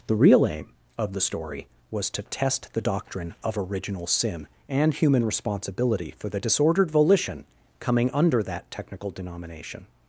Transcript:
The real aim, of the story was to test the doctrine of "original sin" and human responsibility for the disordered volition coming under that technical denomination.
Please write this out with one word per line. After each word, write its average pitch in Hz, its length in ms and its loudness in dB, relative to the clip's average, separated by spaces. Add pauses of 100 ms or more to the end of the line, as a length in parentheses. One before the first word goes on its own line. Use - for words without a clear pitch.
The 123 80 2
real 156 320 8
aim, 80 260 -8 (240)
of 101 160 -4
the 95 80 -4
story 76 460 -6 (220)
was 107 220 -4
to - 100 -6
test - 520 -4
the - 80 -2
doctrine 98 540 -4 (100)
of - 140 -4
"original 95 500 -4
sin" 87 400 -2 (200)
and 147 260 2
human 135 300 4
responsibility 101 960 -2
for 107 120 -8
the 101 100 -4
disordered 160 500 2
volition 151 560 2 (340)
coming 120 320 2
under 143 320 4
that 90 280 -6
technical 101 400 -8
denomination. 85 760 -10 (240)